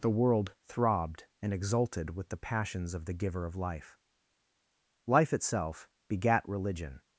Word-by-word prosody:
The 115 - +3
world 110 -3 +4
throbbed 100 -9 +1 0.2
and 105 -1 -1
exulted 100 -4 0
with 95 -1 -8
the - - -6
passions 95 -5 -3
of 85 -3 -6
the 90 - -5
Giver 90 0 -3
of 85 +2 -7
Life. 90 -5 -6 1.1
Life 145 +4 +7
itself 80 0 -1 0.2
begat 115 +3 +3
Religion. 95 -8 -5
95 Hz, 140 wpm, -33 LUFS, 85-110 Hz, 1.1 s, Life